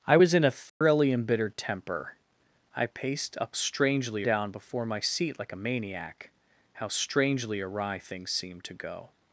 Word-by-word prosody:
I 150 +2 +9
was 175 +1 +9
in 175 -4 +6
a 135 - +7
thoroughly 150 +2 +3
embittered 115 -3 0
temper; 100 -5 -6 0.6
I 115 - 0
paced 135 +4 -5
up - - -4
strangely 135 -7 +1
down 105 -3 +1
before 105 +4 -6
my 110 -2 -3
seat 165 +3 0
like - - -8
a - - -10
maniac. 100 -6 -6 0.4
How - - -7
strangely 135 -7 +1
awry 100 0 -4
things 90 +1 -11
seemed 90 0 -3
to - - -9
go! - - -11
115 Hz, 160 wpm, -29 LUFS, 100-135 Hz, 0.6 s, I